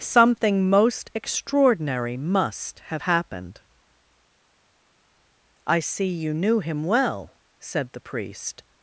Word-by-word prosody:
Something 220 -5 +4
most 205 +5 +3
extraordinary 160 - +1
must 185 +8 -2
have 155 -1 -6
happened?" 95 - -2 2.0
"I 170 +2 +3
see 190 +4 -2
you 160 -3 -4
knew 210 +9 +2
him 155 -5 -4
well," 240 +11 0 0.2
said - - -5
the - - -12
priest. - - -8
185 Hz, 100 wpm, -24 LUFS, 155-220 Hz, 2.0 s, Something